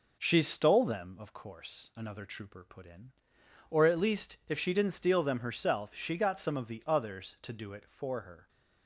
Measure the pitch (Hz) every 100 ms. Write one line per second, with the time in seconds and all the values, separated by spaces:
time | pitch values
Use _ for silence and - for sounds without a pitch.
0 | _ _ - 170 147 - 156 208 214 101
1 | 90 92 104 - 107 82 - - - -
2 | 110 104 98 - 101 98 87 - 87 85
3 | 127 _ _ _ _ - - 156 160 170
4 | 220 202 - - - 151 - 180 202 -
5 | 180 185 143 127 120 - 185 113 104 -
6 | - 170 208 185 - 143 110 113 147 156
7 | 110 95 - - - 110 104 104 - -
8 | 135 123 98 82 _ _ _ _